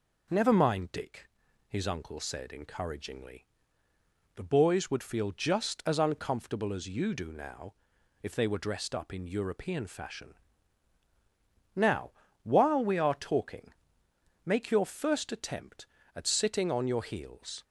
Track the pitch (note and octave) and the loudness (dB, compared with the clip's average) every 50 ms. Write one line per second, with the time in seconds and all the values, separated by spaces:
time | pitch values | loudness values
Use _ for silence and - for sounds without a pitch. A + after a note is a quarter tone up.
0 | _ _ _ _ _ _ E3+ G3 A3+ C4 A#3 F#3 D#3 B2 G#2 F#2+ F2+ - - - | _ _ _ _ _ _ 2 4 6 8 8 8 8 6 4 0 -4 -4 -6 -8
1 | - - - - - _ _ _ _ _ _ _ _ _ - G2+ F2+ G2 F2 E2 | -8 -10 -16 -20 -20 _ _ _ _ _ _ _ _ _ -4 -2 -2 -2 -2 -4
2 | - - D#2 D2+ - - - D2 C2 - - C#2+ D2 - - - F2+ E2+ D2+ C#2+ | -6 -10 -10 -8 -8 -6 -8 -8 -8 -10 -12 -14 -14 -12 -8 -6 -6 -6 -6 -8
3 | - - C2+ C2 B1+ B1 B1+ B1+ _ _ _ _ _ _ _ _ _ _ _ _ | -10 -12 -12 -12 -14 -16 -18 -18 _ _ _ _ _ _ _ _ _ _ _ _
4 | _ _ _ _ _ _ _ - G2+ F2 C#3 C#3 D#3 E3+ F3 F#3+ - - C3+ B2 | _ _ _ _ _ _ _ -14 -2 4 6 6 6 6 6 2 2 0 -2 -4
5 | - - - A2+ G#2 G2+ G2 - - C#3 F3+ A3 A3+ - - - - - D#3 D3+ | -2 -2 -2 -2 -2 -2 -2 -4 0 0 2 0 0 -4 -6 -4 -2 -2 2 2
6 | D#3 D#3 D3+ - - - C3+ A#2 - - B2+ G#2 A2 G2+ G2 F#2 E2 F#2+ F#2 A2+ | 2 2 2 -2 -2 -2 -2 -2 -2 -6 -4 -4 -2 -2 -2 -4 -6 -6 -4 -4
7 | F3+ A3 F#3+ - F2 D#2+ D#2+ D2 C#2+ C#2 A#1+ B1 D#2 G2 _ _ _ _ _ _ | -4 -4 -4 -6 -8 -8 -8 -10 -10 -12 -12 -12 -14 -16 _ _ _ _ _ _
8 | _ _ _ _ - G#2 - - A#2 G#2+ G2+ F#2 - G#2 G#2 F#2 - - - F2 | _ _ _ _ -10 -6 0 0 0 0 0 -2 -2 -4 -4 -4 -6 -6 -6 -8
9 | E2+ - - F#2 F2+ F2 F#2 G#2 G2 F#2 F2 - - F#3 F#3 D3+ A2 F#2 - - | -8 -8 -10 -10 -8 -4 -4 -4 -2 -2 -6 -6 -6 -6 -6 -6 -6 -8 -10 -12
10 | D2+ - - - - - - _ _ _ _ _ _ _ _ _ _ _ _ _ | -12 -12 -12 -14 -16 -18 -20 _ _ _ _ _ _ _ _ _ _ _ _ _
11 | _ _ _ _ _ _ _ _ _ _ _ _ _ _ _ F#3+ G#3 G#3+ C#3+ D2 | _ _ _ _ _ _ _ _ _ _ _ _ _ _ _ 4 4 4 4 2
12 | B1 - _ _ _ _ _ _ _ G#2+ B2 F#3 A#3+ D#4 D4+ C#4 A#3+ G3+ G3 E3+ | -2 -10 _ _ _ _ _ _ _ 6 6 8 8 8 4 2 2 2 2 2
13 | D#3 D3 C#3 - - - D#3 B2+ - - - - - - _ _ _ _ _ _ | 2 2 2 0 -2 0 0 0 0 -2 -14 -16 -16 -20 _ _ _ _ _ _
14 | _ _ _ _ _ _ _ _ _ E3 G3 A#3+ - - A#3 G#3 F#3 - - - | _ _ _ _ _ _ _ _ _ 0 0 0 2 2 2 2 2 2 -4 -2
15 | - D#4 D4+ C#4+ - - - - - - - E2+ B1+ - - - - _ _ _ | 0 0 0 0 0 -6 -8 -8 -6 -8 -8 -8 -8 -14 -20 -20 -20 _ _ _
16 | _ _ _ - - - - - - G#3+ - G#3 F#3 F3 C3+ A#2+ B2+ B2+ B2 A#2 | _ _ _ -6 -2 0 2 2 2 2 2 0 0 2 2 0 2 2 0 0
17 | G#2+ - A#2 F2 C#2 B1+ B1 - - - - - _ _ | 0 -2 -6 -8 -8 -10 -14 -14 -14 -12 -12 -12 _ _